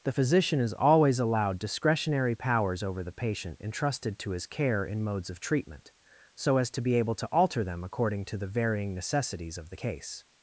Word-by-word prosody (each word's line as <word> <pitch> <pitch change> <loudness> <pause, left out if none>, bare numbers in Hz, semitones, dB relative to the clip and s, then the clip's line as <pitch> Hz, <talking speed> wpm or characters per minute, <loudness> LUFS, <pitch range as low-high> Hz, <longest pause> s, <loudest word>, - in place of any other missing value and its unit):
The 135 - 0
physician 140 +3 +3
is 115 -3 0
always 145 -2 +6
allowed 110 -6 +1
discretionary 140 - +1
powers 110 -7 0
over 95 -1 -4
the 90 +1 -11
patient 105 -8 -4
entrusted 115 0 -3
to 100 - -6
his 90 -1 -5
care 120 -10 0
in 110 +3 -5
modes 100 -4 -4
of 90 -1 -11
treatment, - - -3 0.5
so 135 -2 +2
as 125 -1 +1
to 130 - -4
be 125 0 +2
able 115 -2 +2
to - - -4
alter 165 - +4
them 90 -1 -7
according 100 +1 -2
to 110 - -6
the 100 0 -6
varying 105 -2 -1
necessities 90 - -3
of 80 +1 -14
the 95 - -12
case. 95 - -7
110 Hz, 195 wpm, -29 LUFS, 95-130 Hz, 0.5 s, always